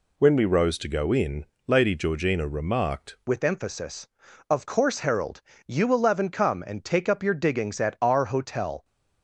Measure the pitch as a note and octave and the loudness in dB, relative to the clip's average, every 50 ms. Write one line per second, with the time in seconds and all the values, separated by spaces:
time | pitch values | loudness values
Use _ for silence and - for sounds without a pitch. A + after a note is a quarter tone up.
0 | _ _ _ _ C#3 D3 D3+ C3+ A2+ F#2+ F2+ F2 E2+ E2+ E2 - - D2+ C#2+ D2+ | _ _ _ _ 6 6 6 6 4 4 4 4 4 4 0 -2 -6 -4 -4 -2
1 | D2 D#2+ A#2+ C3+ F#2 C#2+ C#2 D2+ D2+ _ _ _ _ - B2+ C3 B2 G#2+ F#2 D#2 | 0 0 2 0 0 -2 -4 -8 -8 _ _ _ _ 2 4 4 4 4 0 0
2 | - E2 D#2+ D2+ F2 F#2 F#2+ F2 D2+ D2 D2 D2 D2+ F2 A2+ B2+ G2+ D2+ C#2 - | -2 -2 -2 0 0 0 0 0 -2 -4 -4 -4 -4 -2 0 0 0 -2 -4 -6
3 | _ - - _ _ - B2+ - - D3+ F#3 F3+ - G2+ - - E2+ D#2 - - | _ -20 -20 _ _ -4 -2 0 0 -2 -2 -2 -6 -8 -8 -8 -10 -10 -10 -16
4 | - _ _ _ _ - - - - _ D#3 C3+ - - - A#3 C4+ C#4+ - - | -18 _ _ _ _ -20 -20 -20 -4 _ -2 -2 -2 -4 -2 0 0 0 -2 -2
5 | - D3 A#2+ G2+ E2 - B1+ - _ _ - - _ - A#2 D3 G#3+ B3 B3+ A#3+ | -2 -2 0 0 -2 -6 -8 -14 _ _ -20 -20 _ -6 -2 -2 0 2 2 2
6 | A3+ A3+ G3+ F3 G3 F#3 - - G#3 D3+ G#2 F2+ F2 - G#2 G#2 - - E3+ F#3 | 2 2 2 0 -2 -4 0 0 0 0 0 -2 -6 -8 -10 -10 -4 -2 -2 0
7 | F3 - G3+ G3 F#3+ G3 G3 D3 E3 D#3 C3 A#2+ A2 G#2 G2+ - A2+ G#2+ - _ | 2 0 -2 0 0 -2 -2 0 0 0 0 0 -4 -4 -2 -2 -2 -2 0 _
8 | A#2 A#2+ B2+ C#3 C3+ G2+ C3 C3 B2+ - - B2 G2+ E2 C#2+ D2+ _ _ _ _ | 0 2 2 2 0 0 -2 -4 -4 -4 -6 -6 -4 -4 -6 -10 _ _ _ _
9 | _ _ _ _ | _ _ _ _